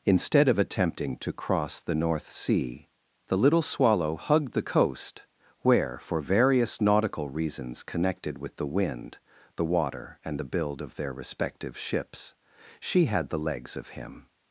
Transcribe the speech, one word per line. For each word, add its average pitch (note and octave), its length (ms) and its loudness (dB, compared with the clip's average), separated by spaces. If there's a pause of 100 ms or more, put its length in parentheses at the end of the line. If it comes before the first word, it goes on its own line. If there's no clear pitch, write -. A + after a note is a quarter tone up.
Instead C#3 420 4
of A2 100 4
attempting E2+ 600 0
to - 140 -4
cross D#2 500 -2
the F2 120 -4
North D#2+ 380 0
Sea D2 560 -2 (400)
the F#2+ 100 0
little D3+ 240 4
Swallow F#2+ 560 2
hugged D3 360 0
the A#2 80 0
coast, - 640 0 (380)
where, F2+ 380 4
for E2 200 -2
various A#2 600 2
nautical G#2 480 2
reasons C#2 540 -4
connected E2+ 560 -2
with C#2 180 -8
the D#2 80 -2
wind, C#2 540 -2 (360)
the E2+ 80 0
water, D2+ 600 -2
and D2+ 140 -4
the D2+ 40 -4
build D2 380 -4
of D2 140 -10
their C#2 180 -4
respective C2+ 640 -6
ships, - 560 -6 (460)
she - 260 2
had F#2 240 0
the D#2+ 100 -2
legs C#2 380 -4
of B1+ 120 -10
him. A#1+ 380 -14 (240)